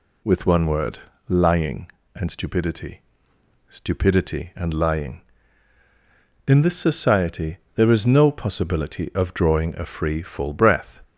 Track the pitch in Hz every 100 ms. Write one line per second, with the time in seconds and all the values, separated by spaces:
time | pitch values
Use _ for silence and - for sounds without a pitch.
0 | _ _ 110 92 - 87 82 76 62 -
1 | - _ - 90 85 85 76 57 87 _
2 | _ - 85 - 87 90 85 80 69 -
3 | _ _ _ _ _ _ _ - - 85
4 | 95 92 - 71 82 - 85 80 82 80
5 | 71 - _ _ _ _ _ _ _ _
6 | _ _ _ _ - 139 165 - 170 147
7 | - 101 85 - 78 82 _ - 113 113
8 | 110 139 147 143 104 - 85 82 73 -
9 | 87 - 90 - 82 80 82 - 80 -
10 | 80 78 82 - 73 73 110 78 - -
11 | -